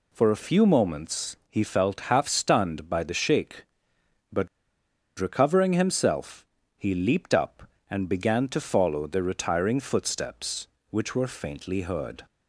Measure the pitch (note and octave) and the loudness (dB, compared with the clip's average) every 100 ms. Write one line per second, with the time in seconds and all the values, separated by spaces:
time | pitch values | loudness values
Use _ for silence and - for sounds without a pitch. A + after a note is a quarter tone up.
0 | _ - A2 G#2+ - F3+ A3 C#3+ G2 D2 | _ 2 2 2 2 4 6 6 4 -2
1 | D#2+ - - - _ A2 G#2+ G2+ G2 - | -8 -8 -8 -12 _ -2 0 2 0 -2
2 | - B2+ - - - C#3 F2+ D#2 D#2+ E2+ | 0 0 0 -2 2 2 2 -4 -4 -4
3 | D#2+ - - C#3 D2+ - _ _ _ _ | -2 -4 0 0 0 -14 _ _ _ _
4 | _ _ _ G2+ F#2+ _ _ _ _ _ | _ _ _ -4 -4 _ _ _ _ _
5 | _ - F#2 - D3 F#3+ F#3+ F3+ F#3 - | _ -6 -4 2 4 4 4 2 2 2
6 | G#2+ C#2+ - - _ _ _ _ G2+ F2+ | 2 0 -6 -20 _ _ _ _ -2 0
7 | F#2+ F3+ - G#2 C#2 _ - _ _ G2+ | 0 0 2 0 0 _ -20 _ _ -6
8 | F#2 F#2 A2 A2+ C3 D#3 - G#2+ F2 D2+ | -2 -2 0 0 0 -4 0 2 2 0
9 | D2 F#2 F2+ F#2 - E2+ F#2+ C3+ - G#2 | -4 -2 -2 -4 -2 0 0 -2 -2 -2
10 | - - C2+ - - - - _ _ G#2 | -2 -6 -8 -8 -8 -8 -12 _ _ -4
11 | A2 B2+ B2+ - D#2+ C#2+ - F#2+ F2+ E2+ | -2 -4 -4 -6 -10 -10 -6 -4 -2 -4
12 | B1 G#1+ - _ | -6 -12 -20 _